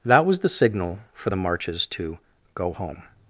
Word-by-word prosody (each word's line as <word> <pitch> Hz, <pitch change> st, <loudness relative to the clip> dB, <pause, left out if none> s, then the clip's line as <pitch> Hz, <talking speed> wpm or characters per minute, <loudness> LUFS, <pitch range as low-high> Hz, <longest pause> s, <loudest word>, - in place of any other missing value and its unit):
That 125 Hz, +6 st, +8 dB
was 190 Hz, -1 st, +3 dB
the 190 Hz, -1 st, +2 dB
signal 95 Hz, -, +2 dB
for -, -, -4 dB
the 105 Hz, -, +1 dB
Marches 85 Hz, -2 st, 0 dB
to 80 Hz, 0 st, -7 dB, 0.4 s
go 90 Hz, -1 st, -3 dB
home. 85 Hz, -, -9 dB
95 Hz, 180 wpm, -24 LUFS, 85-120 Hz, 0.4 s, That